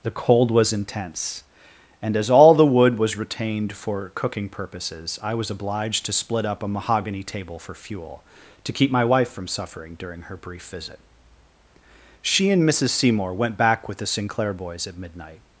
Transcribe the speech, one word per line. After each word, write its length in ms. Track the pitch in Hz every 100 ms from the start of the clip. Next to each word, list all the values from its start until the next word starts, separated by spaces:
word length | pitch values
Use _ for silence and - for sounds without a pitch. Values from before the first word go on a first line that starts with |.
The 80 | 113
cold 380 | - - 120 123
was 240 | 113 110
intense, 680 | 107 98 107 87 78 - - _ _ - - _ _
and 160 | 107 107
as 140 | 107
all 240 | 127 156
the 100 | 156
wood 320 | 151 123 123 113
was 200 | 110 104
retained 560 | 110 - 110 107 104
for 380 | 98 - 98 95
cooking 340 | - 127 - 101
purposes, 720 | - 95 90 - 82 82 -
I 140 | 107
was 160 | 113 107
obliged 560 | 95 101 104 110 104 -
to 60 |
split 300 | - - 113
up 200 | 107 101
a 40 | 101
mahogany 540 | 101 107 110 101 98
table 380 | 95 104 87 82
for 160 | -
fuel, 480 | 82 - 101 80 67 _ - - -
to 100 | -
keep 180 | 113 135
my 140 | 127
wife 260 | 117 127 120
from 160 | - 90
suffering 480 | - 90 - 82 82
during 220 | 92 85
her 160 | 85 95
brief 260 | 90 87
visit. 380 | - 90 78 73 _ _ _ _ _ _ _ _ _ - - _
She 300 | - - 196
and 160 | 190
Missus 260 | 160 147 127
Seymour 420 | - 127 110 92
went 240 | 92 117 101
back 300 | 113 113 -
with 120 | 101
the 80 | 104
Sinclair 480 | - 101 - 104
boys 320 | 95 90 85 101
at 100 | 90
midnight. 440 | 90 85 78 90 _ _